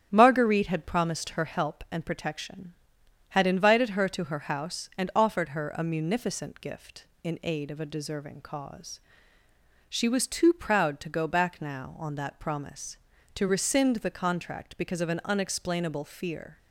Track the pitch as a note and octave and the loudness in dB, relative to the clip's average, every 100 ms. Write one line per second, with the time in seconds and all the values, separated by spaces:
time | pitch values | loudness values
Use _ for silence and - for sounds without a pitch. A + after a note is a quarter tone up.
0 | _ G3+ B3 B3+ A#3 G3+ D#3+ F3 - F3+ | _ 8 10 10 4 4 2 -2 0 0
1 | E3 D#3+ - - D#3 - D3+ - - E3+ | 0 -2 -6 -4 -4 -2 -4 -4 -8 -8
2 | - E3 D#3+ D#3 - F#3+ F3+ - _ _ | -6 -4 -4 -6 -12 -12 -16 -18 _ _
3 | - _ _ F#3+ F#3 F#3 G#3 A3+ B3 G3 | -20 _ _ 2 4 6 6 6 4 0
4 | F#3+ - E3 D3 - C#3+ D#3+ - - - | -2 -2 -4 -6 -4 -4 -4 -10 -10 -6
5 | F#3 - A3 - D3+ D3+ D3 - E3 D#3+ | 0 2 2 2 -2 -4 -4 -2 -2 0
6 | D#3+ A#3+ G#3 - C#3+ - - - - - | 0 -2 -2 -6 -10 -10 -12 -12 -14 -20
7 | - _ D#3+ E3 E3+ D#3 C#3+ D3+ D#3 D3+ | -20 _ -8 -6 -4 -4 -6 -8 -6 -6
8 | D3 D3+ D3 C#3+ - D3 C#3 - E3 - | -6 -8 -10 -16 -12 -10 -10 -14 -16 -16
9 | _ - _ _ _ _ _ _ _ - | _ -20 _ _ _ _ _ _ _ -2
10 | A#3 B3 - - E4+ E4+ - G#3 D#3+ C#3+ | 0 0 -2 4 4 4 2 2 2 -2
11 | E3 E3 D#3+ F3 F3+ - D3+ C3+ C#3+ - | -6 -2 2 2 2 -2 -8 -8 -10 -8
12 | D#3 C#3+ C#3 - - D3 C#3 - - - | -6 -6 -6 -6 -6 -4 -6 -12 -14 -16
13 | _ _ _ - G3 F#3+ - C#4 C4+ A3+ | _ _ _ -2 0 2 2 4 4 2
14 | F3+ - F3+ F3 - D3 - - F3 F3 | -2 -2 -2 -2 -4 -10 -12 -8 -4 -2
15 | E3 E3+ - G3+ F#3+ - F3+ F3 E3+ D3 | -2 -2 -2 -2 -2 -4 -2 -2 -2 -4
16 | D3+ - F3+ D3+ - D#3 _ | -8 -8 -6 -6 -12 -18 _